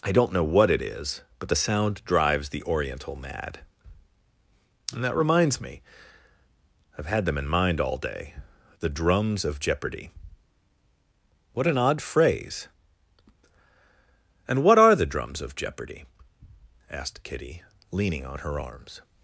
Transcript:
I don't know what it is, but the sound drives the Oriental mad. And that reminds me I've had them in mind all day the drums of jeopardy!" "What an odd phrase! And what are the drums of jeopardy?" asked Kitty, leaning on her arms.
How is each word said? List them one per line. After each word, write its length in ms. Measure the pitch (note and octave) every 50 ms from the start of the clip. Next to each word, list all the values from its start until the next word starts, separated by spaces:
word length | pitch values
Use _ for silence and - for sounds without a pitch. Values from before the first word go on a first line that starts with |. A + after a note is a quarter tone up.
| -
I 80 | G2
don't 220 | F#2 A#2+ B2 - F#2
know 100 | F2+ D#2+
what 280 | D#2 D#2+ G2 A2 F2+
it 100 | D#2+ B1
is, 400 | - G#1 G1+ - C#2+ - - - - _ _ _
but 100 | - -
the 60 | D#2
sound 480 | - - - G#2+ G#2 G#2 G#2 G2+ - -
drives 440 | - F2 E2 D#2 D2 D2 C#2+ C#2+ C#2
the 140 | - D#2+ -
Oriental 520 | - E2 D#2 C#2+ C2+ B1+ C2 - C#2 C#2
mad. 440 | C2+ C2 C2 - - - - - - - - _ _ _ - - - - _ _ _ _ _ _ _ _ _ _ _ _ _ _ _ _ - -
And 100 | A#2+ B2
that 120 | B2 -
reminds 460 | E3 D#3 D3+ D#3+ F3 E3+ D3 B2+ -
me 200 | - - - - _ - - - - - - - _ _ _ _ _ _ _ _ _ _ _ _ _ _ _
I've 80 | - -
had 200 | D#2 G#2 A2 F#2
them 120 | E2 D2
in 100 | C#2+ C#2
mind 320 | C#2+ D#2+ F2 F#2 F#2 E2+ C#2+
all 180 | C#2 C2 -
day 380 | C2+ - B1 G1+ G1+ - - - - - - - _ _ _ _ _
the 80 | - D#2+
drums 560 | C#2+ D#2 E2 F2 F2+ G2+ G#2+ A2 G#2 G2+ -
of 140 | D#2 C#2+ C#2+
jeopardy!" 500 | - D#2+ C#2 - - - - G1+ G1+ - _ - - - - _ _ _ _ _ _ _ _ _ _ _ _ _ _ _ _ _ _ _ _ _ _ _ _
"What 140 | - C3+
an 100 | E3+ D3
odd 240 | B2+ B2 C3 D3+ D3+
phrase! 680 | - - - D3+ E3 C3+ D2 G1+ - - - - - - _ _ _ _ _ _ _ _ _ _ _ - _ _ _ _ _ _ _ _ _ _ _ _ _ _ _ _ _ _ _ _ _ _ _
And 160 | - B2+ C3+ C#3+
what 160 | F#3+ A3+ A3
are 160 | A3 A3+ G#3+
the 100 | C#3 E2
drums 340 | C#2 C#2+ C#2+ A#1 A#1+ C#2 -
of 160 | - - -
jeopardy?" 500 | - - - - - A#1 - - - - - _ _ - _ _ _ - - - - - - _ _ _ _
asked 320 | - C#2+ C#2 - - -
Kitty, 400 | _ - - - - B1+ E2 F2 - _ _ _ _ _
leaning 340 | F2 F#2+ G#2 G2 D#2+ C#2 C2
on 140 | C2 C2+ C#2
her 200 | - D2 D2
arms. 440 | D2 C#2 B1 A1 - - - - - _ _ _ _